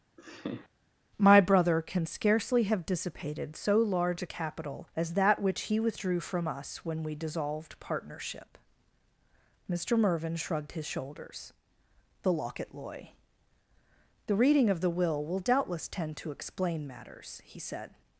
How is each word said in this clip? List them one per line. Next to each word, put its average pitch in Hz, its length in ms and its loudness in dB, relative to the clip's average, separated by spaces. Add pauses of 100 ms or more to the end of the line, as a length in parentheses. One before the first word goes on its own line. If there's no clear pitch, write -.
(1200)
My 202 200 12
brother 175 400 4
can 165 280 -2
scarcely 226 560 2
have 190 240 0
dissipated 156 680 -4
so 208 220 2
large 180 460 0
a 175 120 -8
capital 156 640 -8
as 165 200 -2
that 196 260 6
which 190 220 0
he 214 140 0
withdrew 196 440 0
from 175 260 -2
us - 380 -8
when 160 180 -4
we 156 120 -4
dissolved 156 680 -6
partnership." - 760 -8 (1120)
Mister 180 300 0
Mervyn 170 400 2
shrugged 151 340 -4
his 151 140 -6
shoulders. - 680 -10 (720)
THE 185 100 2
LOCKET. 135 420 -4
lOY" 110 380 -10 (1160)
The 202 100 2
reading 262 320 6
of 180 100 2
the 175 100 2
Will 165 360 0
will 180 160 -2
doubtless 208 480 0
tend 156 260 -4
to - 160 -8
explain 165 560 -4
matters," - 560 -14
he - 160 -18
said. 110 340 -10 (280)